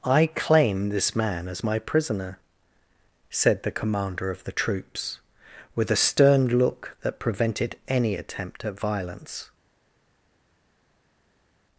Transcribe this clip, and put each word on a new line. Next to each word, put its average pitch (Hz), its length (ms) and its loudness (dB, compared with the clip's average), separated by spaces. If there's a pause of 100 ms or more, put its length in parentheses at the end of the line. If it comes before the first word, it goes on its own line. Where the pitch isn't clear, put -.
"I 143 240 4
claim 107 600 2
this 101 260 -2
man 95 320 -2
as 90 160 -8
my 110 160 0
prisoner," 98 640 -2 (880)
said - 340 2
the 101 80 -2
commander 98 580 -2
of 90 160 -8
the 92 60 -8
troops, - 680 -6 (560)
with 107 160 0
a 110 40 4
stern 139 520 6
look 123 540 0
that - 180 -6
prevented 113 560 -2 (120)
any 120 280 2
attempt - 480 -8
at 101 160 -6
violence. 101 680 -6 (2250)